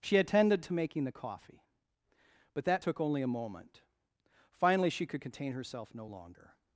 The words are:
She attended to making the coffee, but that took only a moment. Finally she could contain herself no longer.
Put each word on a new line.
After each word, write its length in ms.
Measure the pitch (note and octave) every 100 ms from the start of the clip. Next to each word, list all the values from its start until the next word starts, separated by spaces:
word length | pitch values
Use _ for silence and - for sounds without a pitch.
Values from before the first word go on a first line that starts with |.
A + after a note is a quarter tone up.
She 160 | - G3
attended 460 | F#3 G#3 G#3+ G3
to 100 | D#3
making 300 | E3+ D#3+ D#3
the 80 | C3
coffee, 520 | - A#2+ G2 - - _ _ _ _ _ _ _ _ _
but 120 | -
that 180 | D#3 F#3
took 200 | - D#3+
only 200 | D3+ C#3+
a 60 | B2+
moment. 560 | A#2+ A2+ F2+ - _ _ _ _ _ _ _ _
Finally 380 | _ F3+ F#3+ F3+
she 180 | - -
could 140 | C#3+
contain 320 | B2+ - C#3
herself 400 | B2+ A#2+ A#2+ A2
no 140 | A#2
longer. 520 | A2 G2 E2+ F2 - _ _